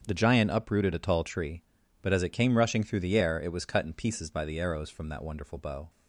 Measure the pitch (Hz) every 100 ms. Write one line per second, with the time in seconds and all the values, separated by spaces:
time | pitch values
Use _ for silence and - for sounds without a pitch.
0 | - 92 110 123 104 113 - 104 98 82
1 | - 85 82 - 76 82 _ _ _ _
2 | 98 95 87 - 123 117 117 113 107 104
3 | 90 107 85 80 85 87 - 101 80 80
4 | 117 110 78 80 76 80 87 78 76 -
5 | 78 69 78 76 - 69 73 69 80 _